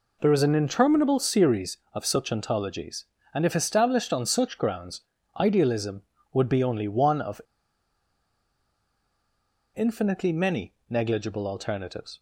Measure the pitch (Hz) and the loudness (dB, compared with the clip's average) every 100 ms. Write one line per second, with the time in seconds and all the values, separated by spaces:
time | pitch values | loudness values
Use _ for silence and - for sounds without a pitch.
0 | _ _ 147 147 147 151 147 - 269 302 | _ _ 2 4 4 2 0 2 4 6
1 | 285 277 - 220 165 104 92 - _ 117 | 4 0 0 4 4 4 -4 -12 _ -8
2 | - 139 - 113 - 110 98 92 78 - | -2 -2 -2 -6 -2 -2 -2 -8 -10 -14
3 | - _ _ 143 165 165 - 214 240 247 | -18 _ _ -2 0 0 0 2 2 2
4 | - 139 117 - 135 - 117 90 87 - | -2 -4 -2 -2 -2 -2 -4 -4 -10 -16
5 | _ _ _ - 202 196 135 113 101 98 | _ _ _ -2 2 4 2 0 -6 -10
6 | _ _ _ 131 123 131 127 110 104 104 | _ _ _ 0 2 2 2 -2 -2 2
7 | 147 151 110 101 - _ _ _ _ _ | 2 2 -4 -10 -16 _ _ _ _ _
8 | _ _ _ _ _ _ _ _ _ _ | _ _ _ _ _ _ _ _ _ _
9 | _ _ _ _ _ _ _ - 226 - | _ _ _ _ _ _ _ -2 -2 0
10 | 208 185 185 160 190 147 85 _ _ 120 | -2 0 0 0 0 -2 -6 _ _ -2
11 | 113 110 107 104 98 98 - 101 90 - | 0 -2 -2 -6 -6 -6 -6 -6 -8 -12
12 | - - | -16 -20